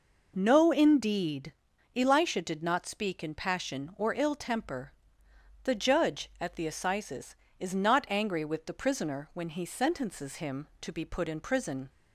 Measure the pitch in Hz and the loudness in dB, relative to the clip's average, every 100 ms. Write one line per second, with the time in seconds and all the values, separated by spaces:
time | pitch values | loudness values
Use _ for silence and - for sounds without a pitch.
0 | _ _ _ 190 202 294 330 285 302 294 | _ _ _ -2 6 8 8 8 8 8
1 | 214 208 165 143 139 _ _ _ _ 247 | 4 0 0 -4 -8 _ _ _ _ 0
2 | 262 285 349 202 170 156 170 175 - - | 4 4 4 -2 -4 -4 -2 -2 -4 -6
3 | 202 175 156 151 196 180 - 135 156 196 | -6 -4 -8 -6 -4 -4 -4 -8 -8 -4
4 | 214 202 294 294 - 226 - 131 139 _ | -2 0 -2 -2 -4 -6 -4 -10 -10 _
5 | _ _ - - - - - 220 - 285 | _ _ -20 -20 -20 -6 -2 0 2 4
6 | 294 147 - - 175 - 156 - 185 202 | 2 -2 -14 -8 -8 -4 -6 -4 -4 -4
7 | 208 123 - - _ _ 185 190 202 269 | -6 -12 -12 -20 _ _ -4 0 4 4
8 | - 202 214 170 151 156 - 170 269 - | 2 -2 0 -2 -2 -4 -6 -4 -2 -2
9 | 160 139 147 175 170 160 170 - 269 349 | -4 -4 -8 -8 -6 -6 -8 0 0 0
10 | 220 - 139 - 151 135 151 - - 170 | -6 -6 -10 -6 -6 -6 -10 -12 -10 -8
11 | 156 - 165 156 - 262 247 135 135 _ | -6 -4 -4 -4 -2 -2 -2 -8 -8 _
12 | _ | _